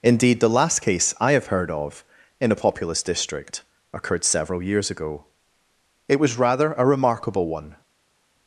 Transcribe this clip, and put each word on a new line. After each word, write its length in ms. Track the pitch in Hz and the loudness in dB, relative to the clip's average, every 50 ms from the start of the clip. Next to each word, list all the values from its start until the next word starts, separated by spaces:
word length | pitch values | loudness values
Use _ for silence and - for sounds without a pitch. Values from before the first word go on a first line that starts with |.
| - | 6
Indeed, 360 | 120 120 113 131 123 120 113 | 4 4 6 4 4 4 4
the 100 | 117 110 | 4 2
last 300 | 113 123 151 165 - - | 4 2 2 2 0 -2
case 340 | - - - 175 - - - - | 0 0 0 0 -2 -4 -2 0
I 140 | - 131 147 | 0 2 2
have 140 | 127 - | 2 0
heard 220 | - 98 92 90 76 | 0 -2 -2 -2 -4
of 360 | 82 76 73 73 - - _ _ _ _ _ _ _ _ | -4 -6 -6 -8 -10 -14 _ _ _ _ _ _ _ _
in 140 | 131 113 104 | 0 0 0
a 20 | |
populous 480 | - - 104 - - 95 85 87 - | 2 2 0 0 0 -6 -4 -4 -4
district, 640 | - - 85 - - - - 73 71 - - - _ _ _ _ _ _ | -4 -4 -4 -4 -4 -6 -8 -10 -10 -12 -16 -16 _ _ _ _ _ _
occurred 320 | - - - - 90 85 - | -14 -12 -4 -4 -4 -2 0
several 380 | - - 82 80 - 92 87 | -2 -2 -2 -2 -4 -6 -6
years 300 | 87 92 101 104 101 - | -4 0 0 0 -2 -2
ago. 340 | 90 - 80 78 76 73 _ _ _ _ _ _ _ _ _ _ _ _ _ _ _ _ _ | -8 -8 -8 -8 -8 -10 _ _ _ _ _ _ _ _ _ _ _ _ _ _ _ _ _
It 140 | - 135 139 | 2 2 4
was 180 | 151 131 117 123 | 4 0 2 2
rather 360 | 127 120 127 131 151 156 151 | 2 2 2 2 0 -2 0
a 100 | 117 123 | 2 2
remarkable 640 | 135 143 135 131 123 117 110 - 120 98 98 87 80 | 2 4 4 2 0 0 0 -4 -4 -2 -2 -2 -2
one. 280 | 80 78 76 76 76 _ _ _ _ _ _ _ _ _ _ _ _ _ _ | -4 -8 -10 -14 -20 _ _ _ _ _ _ _ _ _ _ _ _ _ _